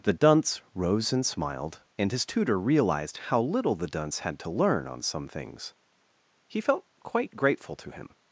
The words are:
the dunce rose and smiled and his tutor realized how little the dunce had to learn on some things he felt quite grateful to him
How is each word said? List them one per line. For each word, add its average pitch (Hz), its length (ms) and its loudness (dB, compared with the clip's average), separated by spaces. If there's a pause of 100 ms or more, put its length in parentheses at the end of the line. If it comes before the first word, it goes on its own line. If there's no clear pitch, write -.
the 101 100 4
dunce 156 480 6 (120)
rose 95 400 2
and 127 100 2
smiled 73 580 -4 (140)
and 98 160 0
his 127 140 -4
tutor 139 340 2
realized 92 720 0
how 123 100 2
little 156 360 0
the 82 180 -6
dunce 78 260 -4
had 76 200 -6
to - 100 -8
learn 104 380 0
on 62 160 -10
some 71 240 -6
things 60 480 -12 (760)
he 214 140 -6
felt - 240 0 (160)
quite - 360 -4
grateful 135 380 0
to - 160 -12
him - 180 -14 (240)